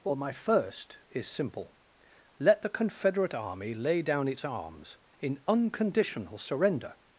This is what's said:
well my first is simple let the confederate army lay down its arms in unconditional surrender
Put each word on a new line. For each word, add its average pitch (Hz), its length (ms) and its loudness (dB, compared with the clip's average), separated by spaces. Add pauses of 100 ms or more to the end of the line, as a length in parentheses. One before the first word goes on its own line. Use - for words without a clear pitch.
well 143 120 2
my 139 160 -4
first - 640 0 (120)
is 123 180 -4
simple - 480 -6 (640)
let 196 240 6
the 208 80 -2
confederate 196 640 0
army 104 400 -4
lay 151 280 0
down 143 260 2
its 135 180 -4
arms 82 500 -8 (240)
in 139 260 -4
unconditional 208 920 0
surrender 147 580 0 (220)